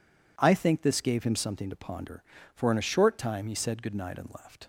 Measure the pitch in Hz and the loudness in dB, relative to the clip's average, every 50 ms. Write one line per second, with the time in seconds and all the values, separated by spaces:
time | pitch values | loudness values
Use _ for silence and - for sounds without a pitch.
0 | _ _ _ _ _ _ _ - 135 156 190 - - 175 160 - - 147 131 - | _ _ _ _ _ _ _ 4 6 6 6 6 4 2 2 4 2 0 0 2
1 | - 135 120 117 - 120 110 - - 110 101 - 101 95 95 _ - - 92 87 | 0 0 -2 0 0 0 0 0 -2 -4 -6 -6 -8 -8 -8 _ -10 -10 -10 -10
2 | 85 85 82 85 _ _ - - - - _ - - 120 113 110 107 - - - | -10 -12 -14 -18 _ _ -20 -20 -20 -20 _ 0 2 2 2 2 0 0 2 4
3 | 196 220 220 - - 117 110 98 104 110 107 - - 117 113 113 - 113 104 101 | 4 4 4 0 -6 -4 -4 -4 -6 -6 -6 -4 -4 -4 -6 -6 -8 -6 -6 -6
4 | 92 90 90 - - - - - - - - _ - | -6 -6 -10 -12 -12 -14 -16 -18 -20 -20 -20 _ -20